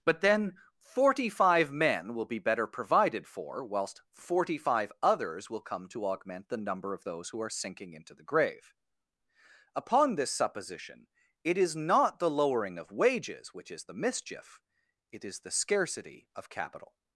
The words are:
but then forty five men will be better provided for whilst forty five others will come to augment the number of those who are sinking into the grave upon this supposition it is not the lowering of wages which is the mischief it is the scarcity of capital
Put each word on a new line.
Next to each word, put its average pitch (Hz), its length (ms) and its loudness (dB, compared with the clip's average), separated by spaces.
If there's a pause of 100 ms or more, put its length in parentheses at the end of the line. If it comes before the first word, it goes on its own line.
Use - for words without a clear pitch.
but 165 160 2
then 202 340 2 (220)
forty 262 520 2
five 170 420 4
men 120 420 0
will 113 120 -2
be 113 140 -4
better 110 280 2
provided 123 600 2
for 95 360 -8
whilst 98 380 -4 (100)
forty 175 460 0
five 117 340 0 (100)
others 147 480 0
will 110 120 -6
come 92 280 -8
to 104 180 -4
augment 95 420 -6
the 120 80 -6
number 98 360 -4
of 92 100 -10
those 87 260 -8
who 113 120 -6
are 110 80 -4
sinking 95 440 -8
into 78 220 -20
the 80 80 -20
grave 123 500 0 (1000)
upon 247 400 2
this 139 160 -2
supposition 90 760 -4 (360)
it 175 140 0
is 175 180 2
not 185 440 2
the 170 100 2
lowering 127 480 0
of 82 140 -12
wages 127 580 0
which - 220 -16
is 80 140 -12
the - 80 -16
mischief - 680 -6 (500)
it 107 120 -14
is 101 180 -12
the - 100 -12
scarcity - 840 -2
of - 140 -14
capital - 460 -10 (200)